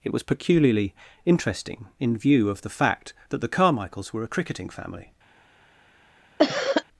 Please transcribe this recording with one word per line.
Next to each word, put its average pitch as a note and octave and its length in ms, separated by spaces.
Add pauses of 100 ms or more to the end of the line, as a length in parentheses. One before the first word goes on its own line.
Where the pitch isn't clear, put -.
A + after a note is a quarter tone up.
It - 80
was A#2+ 120
peculiarly B2+ 720 (300)
interesting A#2 640 (100)
in A#2 180
view B2 320
of G2+ 140
the G#2 100
fact - 400 (140)
that - 140
the A#2+ 80
Carmichaels A#2 640
were A2+ 100
a A2+ 80
cricketing A2 400
family. F#2 440 (1900)